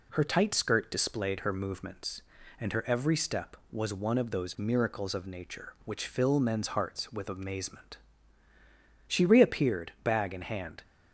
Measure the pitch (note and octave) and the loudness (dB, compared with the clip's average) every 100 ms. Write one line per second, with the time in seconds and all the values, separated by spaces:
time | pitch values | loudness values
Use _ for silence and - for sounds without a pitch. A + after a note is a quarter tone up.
0 | - - C#3 F3 G#3 - - A2+ - - | -4 -2 2 2 2 0 2 2 2 -4
1 | - A2+ G2 G2 G#2+ F#2+ G2 F#2 F#2 F#2+ | -4 -2 -2 -2 -2 -2 -4 -4 -8 -10
2 | - - - - - - A2+ A2 - A#2+ | -12 -12 -16 -20 -20 -8 -4 -4 0 0
3 | C#3+ D#3 - G#2+ E2+ - - A2+ A2 F#2+ | 2 0 0 -4 -6 -18 -12 -4 -4 -2
4 | G#2+ B2 A#2 G2+ F2+ - G#2 B2 A2+ - | 0 0 0 -2 -4 -4 0 2 2 -2
5 | G2 G2 F#2+ F2+ F2+ - - - - E2+ | -4 -4 -6 -12 -12 -14 -14 -14 -10 -8
6 | - - C3 C#3+ A#2+ A2 G2+ - F#2+ - | -6 0 2 4 2 0 0 -2 -2 -4
7 | - A2 G2 F#2+ F#2+ F#2+ F#2+ - - - | -8 -8 -6 -6 -6 -6 -8 -12 -20 -20
8 | - _ - - - - - - _ - | -20 _ -20 -20 -20 -20 -20 -20 _ -20
9 | - - F3 A#3+ A#3+ - C3+ F#2 E2+ - | -6 2 8 10 8 6 0 0 -6 -4
10 | - A2+ G2 F#2 F2+ G#2+ E2+ - - _ | 0 0 0 -6 -6 -6 -6 -12 -20 _
11 | _ | _